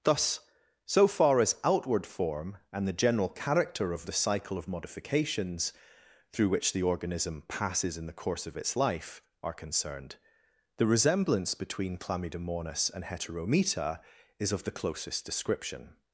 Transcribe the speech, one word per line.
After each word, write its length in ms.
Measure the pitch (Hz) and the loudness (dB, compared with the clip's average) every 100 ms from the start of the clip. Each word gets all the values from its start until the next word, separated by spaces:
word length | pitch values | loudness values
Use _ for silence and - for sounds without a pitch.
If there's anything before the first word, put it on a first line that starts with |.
Thus, 380 | - 147 - - _ _ _ _ | 4 2 2 -2 _ _ _ _
so 220 | - 196 196 | 2 6 6
far 320 | - 151 131 | 8 6 8
as 180 | 107 - | 4 4
outward 420 | 147 185 131 107 | 2 2 2 0
form 520 | - - 85 76 85 98 _ | 0 -2 -2 -2 -6 -12 _
and 140 | 98 98 | -2 -2
the 60 | |
general 360 | 87 120 117 92 | 4 4 4 0
character 640 | - - 160 - - 95 | -2 0 2 2 -2 -2
of 140 | 82 - | -2 -4
the 60 | |
cycle 460 | - 110 104 - 95 | -2 0 0 -2 -6
of 100 | 90 | -4
modifications, 1040 | 87 - - - 147 151 - 92 87 - - - - - _ _ | -6 -8 -12 -2 -2 0 -2 -4 -4 -6 -8 -20 -20 -20 _ _
through 160 | - 101 | 2 2
which 240 | 92 - | 4 0
the 100 | 95 | 0
organism 640 | 90 87 87 85 87 78 - | 0 0 -2 -2 -4 -6 -8
passes 500 | - 101 85 92 82 | -4 -2 0 -4 -4
in 80 | 80 | -8
the 60 | |
course 340 | - - 85 82 | -6 -6 -4 -6
of 100 | 76 | -6
its 200 | - 120 | -4 0
life, 440 | 135 85 - - _ _ | 0 0 -8 -18 _ _
are 100 | 82 | -10
concerned, 640 | 82 80 78 78 69 69 - _ _ _ _ _ - | -8 -6 -4 -4 -8 -12 -18 _ _ _ _ _ 0
the 80 | 113 | 4
resemblance 680 | 113 143 185 190 104 87 | 6 4 4 2 2 0
between 440 | - 95 - 95 90 | -6 -6 -4 -4 -6
Chlamydomonas 920 | - 92 87 85 85 85 82 73 - | -4 -4 -4 -6 -4 -4 -4 -4 -4
and 120 | 90 | -4
Heteromita 960 | - 90 - 82 87 160 - - 76 78 - - _ _ | -8 -8 -6 -6 0 2 2 -2 -4 -6 -12 -20 _ _
is 140 | 101 | -2
of 120 | 101 | -2
the 60 | - | -4
closest 560 | - 90 78 - - - | -4 -4 -4 -8 -8 -6
description. 720 | - - 104 - 65 58 - _ | -6 -2 -2 -4 -10 -14 -20 _